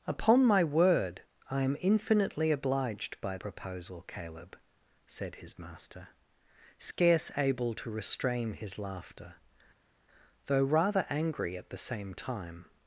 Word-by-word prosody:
"Upon 240 Hz, +4 st, +5 dB
my 205 Hz, -7 st, +6 dB
word, 155 Hz, -, +3 dB, 0.3 s
I 135 Hz, +1 st, -1 dB
am 135 Hz, +1 st, +1 dB
infinitely 200 Hz, -5 st, +2 dB
obliged 135 Hz, -6 st, -2 dB
by 95 Hz, -1 st, -4 dB
proposal, 95 Hz, -3 st, -9 dB
Caleb," 85 Hz, +1 st, -12 dB, 0.5 s
said -, -, -6 dB
his -, -, -13 dB
master, -, -, -11 dB, 0.7 s
scarce 170 Hz, -2 st, +5 dB
able 125 Hz, -4 st, +1 dB
to 115 Hz, -, -8 dB
restrain 115 Hz, +2 st, -2 dB
his 100 Hz, -2 st, -9 dB
laughter, 95 Hz, -3 st, -10 dB, 1.1 s
though 135 Hz, -1 st, +3 dB
rather 170 Hz, +8 st, +3 dB
angry 150 Hz, -, -2 dB
at 90 Hz, -, -13 dB
the -, -, -9 dB
same 100 Hz, -6 st, -3 dB
time. 85 Hz, -9 st, -8 dB
130 Hz, 120 wpm, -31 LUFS, 95-160 Hz, 1.1 s, my